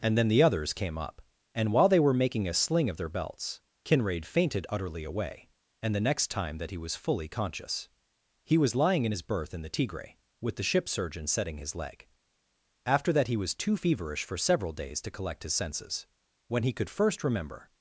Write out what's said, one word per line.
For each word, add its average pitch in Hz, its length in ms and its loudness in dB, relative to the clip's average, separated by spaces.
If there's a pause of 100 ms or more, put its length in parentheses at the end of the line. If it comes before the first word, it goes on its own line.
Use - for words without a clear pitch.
And 110 160 2
then 113 100 4
the 113 160 6
others 90 300 2
came 82 240 -4
up; - 240 -6 (320)
and 110 180 0
while 139 160 8
they 190 120 8
were 143 140 6
making 127 340 2
a 85 80 -2
sling 160 340 2
of 82 80 -4
their 82 120 -4
belts, - 520 -8 (240)
Kinraid 98 400 2
fainted 160 440 0
utterly 90 340 -4
away, 78 460 -6 (320)
and 110 120 -2
the 101 80 2
next 131 300 0
time 80 260 -4
that 80 140 -6
he 90 60 -6
was 82 180 -6
fully 92 320 -2
conscious, - 600 -6 (560)
he 156 140 2
was 127 180 2
lying 151 300 2
in 110 60 0
his 104 120 -2
berth 82 320 -4
in 85 80 -6
the 78 80 -8
Tigre, - 460 -4 (260)
with 117 140 -4
the 101 80 -6
ship 175 240 0
surgeon 82 400 -4
setting 82 300 -2
his 73 180 -10
leg. 78 320 -8 (760)
After 143 260 2
that 143 160 4
he 117 80 0
was 98 180 0
too - 220 0
feverish 87 500 0
for 92 140 -6
several 101 360 0
days 71 280 -8
to - 100 -8
collect 90 320 -8
his - 120 -4
senses. - 520 -6 (400)
When 117 160 0
he 127 100 2
could - 180 -2
first - 340 0
remember 90 560 -2